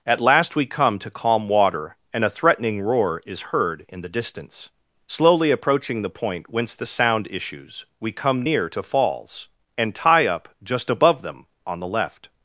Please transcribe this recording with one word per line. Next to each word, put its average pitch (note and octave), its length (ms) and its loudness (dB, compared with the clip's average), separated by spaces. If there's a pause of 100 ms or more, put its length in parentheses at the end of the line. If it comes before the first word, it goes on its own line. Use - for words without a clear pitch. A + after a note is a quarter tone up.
At A#2 160 0
last C#3+ 340 4
we D3 100 2
come B2 340 2
to A2 120 -10
calm A2 360 0
water, F#2 480 2 (180)
and A#2 100 0
a G#2 60 2
threatening A2+ 520 0
roar G#2 440 0
is G2 260 -12
heard E2+ 360 -2
in F#2 140 -12
the F2 80 -12
distance. E2+ 600 -10 (380)
Slowly D#3+ 440 4
approaching C3 500 0
the G2 80 -4
point F2+ 400 -6
whence A#2 240 -4
the - 120 -8
sound A2+ 420 0
issues, D2+ 580 -12 (140)
we A2+ 120 -6
come C3 320 -2
near B2 280 -2
to G2 140 -6
falls, D#2 680 -4 (300)
and A2+ 180 -4
tie E3 300 4
up F2 220 -4 (140)
just A#2+ 280 -4
above C3 320 4
them D2 240 -12 (200)
on F2 140 -6
the F2+ 80 -8
left. F#2+ 400 -6 (160)